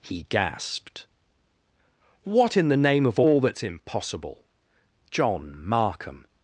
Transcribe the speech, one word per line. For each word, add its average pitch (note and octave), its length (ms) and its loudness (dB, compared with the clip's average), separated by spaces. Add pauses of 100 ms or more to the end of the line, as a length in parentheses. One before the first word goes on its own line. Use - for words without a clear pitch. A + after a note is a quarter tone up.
he F2 280 -10
gasped. - 760 -6 (1160)
"What A3 320 2
in E3 140 4
the C#3 80 4
name C#3+ 280 4
of A2+ 140 2
all D3+ 220 6
that's - 220 -2
impossible" E2+ 720 -8 (720)
"John D2+ 520 -4
Markham!" F2+ 640 -4 (200)